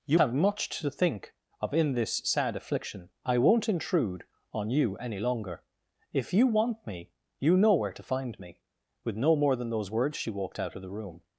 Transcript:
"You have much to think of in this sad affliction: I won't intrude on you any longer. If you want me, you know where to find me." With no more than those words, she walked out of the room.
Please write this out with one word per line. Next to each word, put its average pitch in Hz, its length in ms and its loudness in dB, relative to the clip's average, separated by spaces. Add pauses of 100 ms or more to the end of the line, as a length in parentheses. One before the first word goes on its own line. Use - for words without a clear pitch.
"You 143 100 4
have 135 160 4
much 180 360 0 (120)
to 147 80 -2
think 139 460 -2 (260)
of 104 120 -2
in 151 200 2
this 120 320 -2
sad 123 320 -2
affliction: - 540 -6 (140)
I 123 120 2
won't 196 320 4
intrude 147 560 0 (260)
on 107 200 -4
you 123 260 0
any 113 220 -6
longer. 107 420 -2 (520)
If 131 200 -2
you 226 140 6
want 220 400 0
me, 87 240 -8 (280)
you 170 180 4
know 208 180 6
where 104 180 0
to - 80 -12
find 131 400 -4
me." 90 220 -14 (420)
With 104 140 -4
no 151 180 4
more 143 220 2
than 120 120 -4
those 107 220 -2
words, 127 260 -2
she - 120 -6
walked 98 300 -6
out 92 160 -4
of 95 60 -8
the 92 80 -10
room. 95 320 -10 (180)